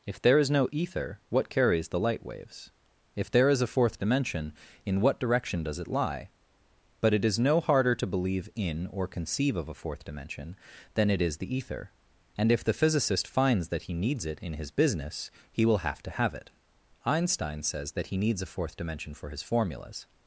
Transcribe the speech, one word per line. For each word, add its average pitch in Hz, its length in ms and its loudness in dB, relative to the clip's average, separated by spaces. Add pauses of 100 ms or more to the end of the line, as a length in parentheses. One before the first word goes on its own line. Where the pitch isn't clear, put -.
If - 140 -8
there 131 200 6
is 139 100 4
no 139 220 4
ether 147 480 -4 (100)
what 123 200 0
carries 101 400 2
the 87 100 -2
light 113 260 -2
waves? 52 460 -14 (440)
If 101 140 -4
there 131 200 6
is 135 120 4
a 120 60 2
fourth 120 320 2
dimension 101 540 0 (320)
in 98 160 2
what 127 180 2
direction 117 420 0
does 76 180 -4
it - 80 -8
lie? 76 420 -4 (720)
But 110 100 4
it 104 120 2
is 107 140 2
no 143 220 4
harder 131 360 4
to - 100 -2
believe 92 500 -2
in 87 300 -2
or 92 220 -4
conceive 107 500 -2
of 76 100 -4
a 78 60 -8
fourth 73 320 -8
dimension 71 500 -10 (380)
than 104 160 2
it 98 100 2
is 85 180 2
the - 180 -4
ether, - 360 -8 (460)
and 110 120 4
if 117 140 4
the 110 100 2
physicist 156 540 0
finds 123 400 2
that 82 160 -4
he 87 100 -6
needs 101 300 -2
it 78 160 -6
in 82 140 -6
his 73 180 -6
business 101 580 0 (220)
he 113 140 2
will 110 120 4
have 78 260 -4
to 85 80 -10
have 113 220 -2
it. - 160 -14 (540)
Einstein 120 580 -2
says 76 300 -6
that 87 160 -4
he 95 100 -2
needs 101 260 0
a 92 60 -6
fourth - 280 -6
dimension 80 380 -6
for 73 160 -10
his 73 120 -8
formulas. 85 680 -4 (180)